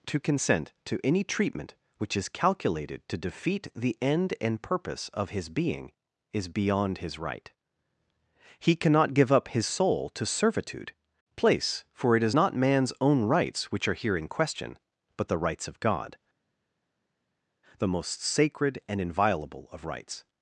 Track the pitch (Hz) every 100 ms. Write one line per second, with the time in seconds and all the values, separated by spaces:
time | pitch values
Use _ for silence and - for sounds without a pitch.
0 | - 147 - 143 - 92 73 _ - 117
1 | 131 180 196 - 208 - - _ _ _
2 | 107 101 - - 180 190 120 78 73 69
3 | - 90 90 - - 196 - - 123 -
4 | 131 156 185 - 113 110 - 180 - 71
5 | - - 98 104 82 82 170 69 65 _
6 | _ _ _ 107 90 104 98 98 98 92
7 | 85 80 80 55 - _ _ _ _ _
8 | _ _ _ _ - - - 170 165 151
9 | 147 135 127 135 - 120 - - 185 80
10 | 69 - 110 - 220 165 - - - _
11 | _ _ _ - 226 139 - - _ -
12 | 123 113 113 131 190 123 131 139 127 -
13 | 135 143 107 165 87 - - 101 - 90
14 | 113 90 78 - 156 - 57 - _ _
15 | _ - 104 87 85 78 - - 113 82
16 | - - _ _ _ _ _ _ _ _
17 | _ _ _ _ _ _ _ _ 101 90
18 | - - - - 151 - 143 131 - 101
19 | 87 92 107 85 73 69 - 85 80 62
20 | - - _ _